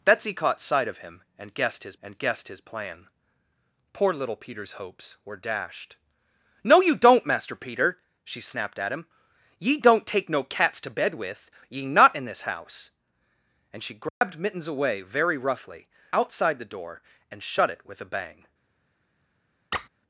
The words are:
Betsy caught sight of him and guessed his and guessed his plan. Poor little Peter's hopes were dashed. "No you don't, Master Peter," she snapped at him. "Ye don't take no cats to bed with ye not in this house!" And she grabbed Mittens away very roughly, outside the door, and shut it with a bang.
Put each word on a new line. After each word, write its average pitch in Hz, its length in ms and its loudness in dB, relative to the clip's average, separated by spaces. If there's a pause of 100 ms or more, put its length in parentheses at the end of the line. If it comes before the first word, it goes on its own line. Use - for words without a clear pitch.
Betsy 208 300 4
caught 147 260 0
sight 135 280 0
of 98 120 -8
him 87 220 -16 (160)
and 104 160 -14
guessed 123 300 -4
his 98 180 -14
and 101 160 -16
guessed 123 300 -4
his 98 120 -14
plan. 92 480 -12 (840)
Poor 190 220 2
little 123 220 -4
Peter's 107 360 -14
hopes - 500 -14
were 104 140 -12
dashed. 101 600 -8 (680)
"No 302 180 10
you 349 140 4
don't, 240 280 8
Master 127 320 0
Peter," 131 440 -2 (240)
she - 160 -12
snapped 107 400 -8
at 101 120 -2
him. 160 140 -6 (540)
"Ye 175 160 0
don't 233 300 6
take 196 240 -2
no 147 120 2
cats - 400 0
to 143 80 -10
bed 147 260 -2
with 104 360 -10 (160)
ye 135 180 -10
not 165 300 6
in 139 80 -6
this 110 240 -10
house!" - 440 -10 (840)
And 110 100 -12
she 113 100 -10
grabbed 160 460 -4
Mittens 180 280 -6
away 131 340 0
very 147 340 0
roughly, 123 540 -6 (240)
outside 180 460 0
the 107 160 -12
door, 85 260 -12 (300)
and 104 100 -14
shut - 300 0
it - 140 -12
with - 160 -16
a 101 60 -12
bang. 90 420 -8 (1600)